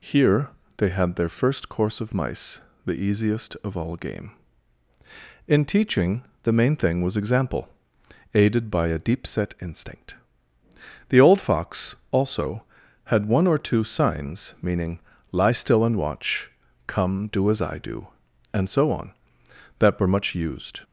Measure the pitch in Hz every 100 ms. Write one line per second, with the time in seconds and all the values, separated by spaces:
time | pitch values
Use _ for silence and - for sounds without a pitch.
0 | - 143 123 104 143 - _ - 98 92
1 | 90 90 85 - 127 135 - - 107 -
2 | 110 98 65 - - - _ _ - 82
3 | 98 104 110 110 - - 104 95 82 85
4 | 69 50 - - _ _ _ _ _ _
5 | _ - - - - 147 143 196 214 -
6 | 87 113 - _ - 113 123 151 87 87
7 | 90 104 107 127 131 67 - _ _ _
8 | _ - _ 107 104 117 113 95 85 80
9 | 110 127 - - 104 - 87 78 - -
10 | - - _ _ _ _ _ - - -
11 | - 127 143 196 - 82 87 - - -
12 | _ 131 135 - 69 104 _ _ _ _
13 | - 110 104 127 180 151 - 117 110 -
14 | 135 76 71 85 - - 87 87 82 85
15 | _ _ _ 87 101 120 - 113 117 110
16 | 76 71 - - - _ _ _ - -
17 | 92 95 107 98 101 107 80 80 - 55
18 | 87 _ _ _ _ 101 95 - 151 101
19 | 95 _ _ _ _ - - _ 107 -
20 | 92 98 - 90 82 64 - - -